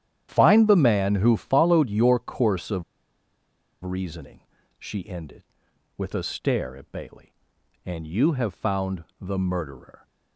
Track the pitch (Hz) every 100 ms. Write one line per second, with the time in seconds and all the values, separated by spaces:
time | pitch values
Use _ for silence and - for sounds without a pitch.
0 | _ _ _ - 135 220 214 196 131 104
1 | 98 101 113 110 - 135 170 170 127 104
2 | 120 123 - - 117 95 - 98 - _
3 | _ _ _ _ _ _ _ _ 90 92
4 | 92 82 69 58 _ _ _ _ - 101
5 | 87 87 78 - _ _ _ _ _ -
6 | 95 101 - - 143 120 67 67 73 90
7 | 71 - _ _ _ _ _ _ 95 85
8 | 78 92 156 131 113 - 107 98 95 92
9 | - _ 92 95 92 90 73 65 - -
10 | _ _ _